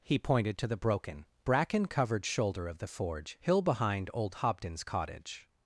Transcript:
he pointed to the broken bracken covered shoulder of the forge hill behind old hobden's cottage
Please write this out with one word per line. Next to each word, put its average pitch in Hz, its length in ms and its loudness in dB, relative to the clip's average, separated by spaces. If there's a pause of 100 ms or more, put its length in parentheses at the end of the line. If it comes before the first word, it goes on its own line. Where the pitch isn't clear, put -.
he 147 140 0
pointed 113 400 2
to - 100 -4
the 107 140 -4
broken 98 460 0 (180)
bracken 165 400 4
covered 117 400 0
shoulder 98 420 0
of 82 120 -8
the - 80 -6
forge 80 520 -6
hill 185 220 4
behind 107 520 0
old 107 220 -2
hobden's 92 480 -2
cottage - 640 -6 (180)